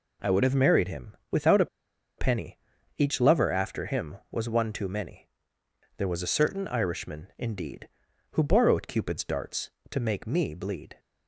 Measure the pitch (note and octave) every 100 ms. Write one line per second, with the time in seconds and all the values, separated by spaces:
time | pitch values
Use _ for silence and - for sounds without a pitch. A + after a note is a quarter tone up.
0 | _ _ G#2 F#2+ B2+ C3+ C#3 D3+ F#2 D2
1 | B1 - _ D3+ D#3+ G3+ F3 _ _ _
2 | _ _ - A#2 F2 - _ _ _ -
3 | C#3+ - B2 D#3+ F2+ F#2 F#2+ - E2+ C3
4 | D#2+ G2 _ A#2 A2+ A2+ A2+ G#2 G2 G#2
5 | F2 - _ _ _ _ _ _ _ -
6 | G2 F2 F2+ - D3+ G3 G3 A#2+ F#2+ E2+
7 | - D#2+ F2 - A#2+ G2+ D2+ G#1+ - _
8 | _ _ _ - C#3+ G#3+ G3+ E2+ - A2
9 | - F2 - D2 - - - _ - C3+
10 | A#2 G#2 A2 D#3+ A2+ E2 G2 E2+ C#2 -
11 | _ _